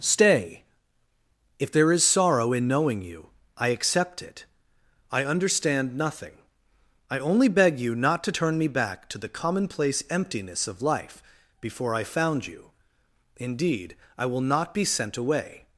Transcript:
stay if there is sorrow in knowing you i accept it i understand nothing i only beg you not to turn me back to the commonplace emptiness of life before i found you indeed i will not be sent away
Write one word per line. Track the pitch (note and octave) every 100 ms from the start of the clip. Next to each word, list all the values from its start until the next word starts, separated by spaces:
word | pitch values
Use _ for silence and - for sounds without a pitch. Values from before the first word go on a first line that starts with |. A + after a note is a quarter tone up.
stay | - - G#3 D3 F#2 - _ _ _ _ _ _ _ _ _ _
if | C#3
there | D#3 D#3
is | E3+
sorrow | - F#3+ F3+ C3 A#2
in | B2 B2
knowing | C3+ D#3 G#2+
you | F2+ D#2+ - _ _
i | - B2
accept | A#2+ - F3+ F3+ -
it | - - - _ _ _ _ _ _
i | B2
understand | C#3 E3+ F#3+ - D#3+ C#3 C3
nothing | B2+ D#3 - D#2+ - _ _ _ _ _ _ _
i | C3+
only | C#3+ G#3 C4
beg | F#3 F#3 C#3
you | A#2+
not | A#2 C3+ E3+
to | -
turn | - D#3+ D#3+
me | D#3
back | B2+ G#2+ F#2 _
to | -
the | G#2+
commonplace | - E3 F#3+ G3 - C#3+ C3+ -
emptiness | F3 F#3+ A2 F#2+ F2 -
of | F#2
life | C#3 C#3 - - - _ _ _
before | A2+ - A#2+ A2+
i |
found | G#2 E3 E3 D3 -
you | - - _ _ _ _ _ _ _
indeed | B2 B2 F3 A2+ F2 - - -
i | B2+
will | B2+
not | C3 D3 E3+
be | G#3
sent | G3 - G#2+ A#2+
away | B2 D3 - - _